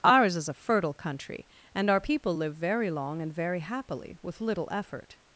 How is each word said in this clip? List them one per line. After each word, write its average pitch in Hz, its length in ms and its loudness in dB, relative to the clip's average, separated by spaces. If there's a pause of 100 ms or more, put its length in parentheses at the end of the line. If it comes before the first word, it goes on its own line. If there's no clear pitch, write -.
"Ours 233 320 8
is 160 140 -4
a 139 60 -6
fertile 185 400 0
country, - 520 -8 (280)
and 196 120 2
our 196 140 6
people 254 340 0
live 156 240 -2
very 185 360 0
long 151 320 -4
and 156 100 -4
very 170 280 -2
happily 175 600 -8
with 175 200 -10
little 214 300 -2
effort. - 460 -8 (180)